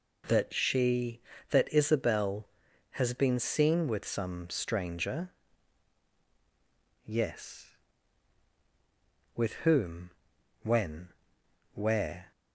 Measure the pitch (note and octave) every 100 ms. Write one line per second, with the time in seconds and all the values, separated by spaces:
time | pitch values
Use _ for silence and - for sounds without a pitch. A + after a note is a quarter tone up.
0 | _ _ - A2+ - - - C3 B2 B2
1 | A#2+ A#2 - - - C3+ - D3+ C#3+ C#3
2 | A#2+ G#2+ G2+ G2+ - _ _ _ _ -
3 | B2 B2+ C3+ B2 - - D3+ E3+ D#3 G#2
4 | - - F#2 F2+ F2 - - G#2 F2+ E2+
5 | G2 C3 F3+ _ _ _ _ _ _ _
6 | _ _ _ _ _ _ _ _ _ _
7 | - A2 G2 - - - - _ _ _
8 | _ _ _ _ _ _ _ _ _ _
9 | _ _ _ - A#2 - E3 D3+ F2 E2+
10 | F2+ _ _ _ _ _ G#2+ A#2 F2 D#2
11 | F2+ _ _ _ _ _ _ - G#2+ A2
12 | D#2+ E2+ - _ _